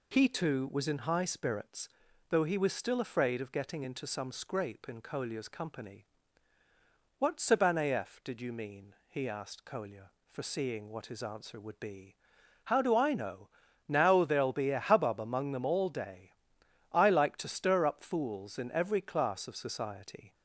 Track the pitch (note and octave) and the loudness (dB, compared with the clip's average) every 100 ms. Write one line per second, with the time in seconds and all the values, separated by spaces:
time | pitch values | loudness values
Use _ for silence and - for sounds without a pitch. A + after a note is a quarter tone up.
0 | _ C4 C4 - E3 C3+ C3 C#3+ C3+ C#3+ | _ 4 4 4 0 0 0 -2 -2 -4
1 | A#2 E3+ F3+ - C3+ G#2 - - - _ | 0 0 -2 -4 -4 -4 -6 -14 -14 _
2 | _ _ _ E3 D#3 G3 F#3+ - - B3 | _ _ _ 2 2 2 0 0 -2 -2
3 | G#3 - C3 B2 C3 C#3+ C3 D#3+ C3 B2+ | 0 2 2 2 -2 -4 -4 -6 -6 -8
4 | C#3 - C3 - - F#3+ D#3 G2+ - A2+ | -8 -6 -6 -8 -4 -2 -2 -6 -12 -12
5 | - C#3+ B2 A2 - - D#3+ - G#2+ G2+ | -8 -6 -4 -6 -10 -10 -10 -8 -12 -14
6 | _ _ _ _ _ _ _ _ _ _ | _ _ _ _ _ _ _ _ _ _
7 | _ _ D4 E4 - A3 F#3 E3 D3 B2 | _ _ 0 0 2 4 6 4 2 0
8 | F#2 - - A#2 A#2+ A#2 G#2 G2+ G2+ - | -2 -12 -10 -8 -8 -6 -8 -12 -18 -20
9 | _ D3 C3 G#2 G2 - - B2+ G#2 G2+ | _ -6 -4 -6 -10 -14 -10 -10 -10 -14
10 | F#2+ _ _ - - - C3+ A2+ G#2 A2 | -20 _ _ -12 -8 -4 -4 -4 -8 -12
11 | - A2+ A2+ G#2+ - A2+ G#2+ - A2 G2 | -10 -8 -8 -8 -12 -12 -12 -10 -12 -12
12 | F#2+ _ _ _ _ _ - B3+ B3 A3+ | -18 _ _ _ _ _ 0 2 4 4
13 | D4 A#3 G2+ F#2+ G2+ _ _ _ - D3 | 4 0 -4 -8 -18 _ _ _ 0 4
14 | F3 F#3+ D3+ D3 C3+ B2+ C3+ C3 - G#3+ | 8 8 6 4 2 2 0 0 4 6
15 | C#3+ G#2 A2 B2+ C#3+ C3+ C3 F3+ F#3+ C#3 | 6 0 -2 -2 -2 -2 0 0 0 -2
16 | G2 F#2 F#2+ _ _ _ _ _ _ E3+ | -8 -10 -20 _ _ _ _ _ _ 4
17 | G#3 E3+ D3 - - - F#3+ F#3 D3+ - | 6 6 4 0 -10 -2 2 4 2 0
18 | - E3+ C3 G2+ G2+ - B2 D#3+ F3+ G#3 | -6 -2 -2 -4 -8 -8 -2 -2 0 -2
19 | - E3+ A#2+ G2 - - A#2 - G#2+ G2 | 0 0 0 -2 -10 -8 -8 -6 -6 -8
20 | - - A2+ _ | -14 -16 -18 _